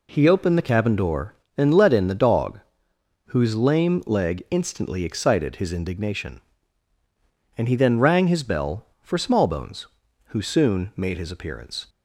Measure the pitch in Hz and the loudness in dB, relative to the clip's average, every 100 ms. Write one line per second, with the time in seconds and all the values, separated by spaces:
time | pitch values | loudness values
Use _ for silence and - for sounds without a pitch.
0 | _ - 147 185 185 170 160 113 113 104 | _ 2 4 4 2 0 2 2 2 0
1 | 90 76 98 _ _ - 143 165 208 113 | 0 -2 -6 _ _ 0 4 6 6 4
2 | 92 95 123 90 - - _ _ _ _ | 2 2 4 4 0 -12 _ _ _ _
3 | _ _ _ 127 120 110 127 156 170 180 | _ _ _ 0 0 2 2 2 2 -2
4 | - 104 85 90 - 180 175 - 107 92 | 0 0 0 -4 -4 -4 -4 -8 -6 -4
5 | 85 - 143 101 69 - 90 87 85 90 | -6 -2 0 0 -2 -6 -6 -6 -6 -6
6 | 104 98 - 57 _ _ _ _ _ _ | -6 -6 -10 -16 _ _ _ _ _ _
7 | _ _ _ _ _ - 117 123 127 117 | _ _ _ _ _ -6 -2 2 2 4
8 | 139 180 185 170 123 80 71 92 _ _ | 4 4 2 0 -2 -4 -4 -8 _ _
9 | - 175 - 240 117 73 57 - - _ | -8 -6 0 2 2 -2 -8 -16 -20 _
10 | _ _ _ 113 - 165 139 95 95 - | _ _ _ -8 -2 0 2 0 -4 -6
11 | 92 90 82 90 80 60 58 - - _ | -6 -6 -10 -10 -12 -12 -12 -14 -16 _